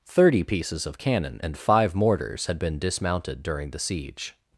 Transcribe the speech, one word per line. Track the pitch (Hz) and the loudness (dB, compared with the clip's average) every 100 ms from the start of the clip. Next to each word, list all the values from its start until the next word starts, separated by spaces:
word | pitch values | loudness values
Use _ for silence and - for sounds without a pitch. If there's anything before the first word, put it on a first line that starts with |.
Thirty | - - 180 113 | 0 6 6 6
pieces | 85 92 - 82 | 0 -2 -4 -6
of | - - | -8 -4
cannon | 135 120 73 60 | 0 0 -2 -6
and | 85 76 | -8 -4
five | - 110 107 | 4 4 4
mortars | 95 107 95 55 - - | 4 2 2 -2 -6 -6
had | 82 | -2
been | 85 76 | -2 -2
dismounted | 92 - 90 90 - 67 | -4 -2 -2 -2 -4 -8
during | 76 76 73 | -6 -6 -6
the | 76 | -8
siege. | - 85 69 - - _ _ | -6 -6 -6 -12 -16 _ _